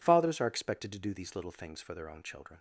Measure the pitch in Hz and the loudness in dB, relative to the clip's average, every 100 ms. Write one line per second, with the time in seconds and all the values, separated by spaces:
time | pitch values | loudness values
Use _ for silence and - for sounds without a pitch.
0 | - 170 165 156 120 - - 104 104 101 | 8 8 6 2 0 0 -4 -4 -6 -6
1 | 101 95 87 98 87 - 82 78 - 85 | -6 -6 -8 -8 -10 -12 -12 -12 -12 -10
2 | 80 78 - 69 - 82 | -10 -10 -14 -14 -18 -18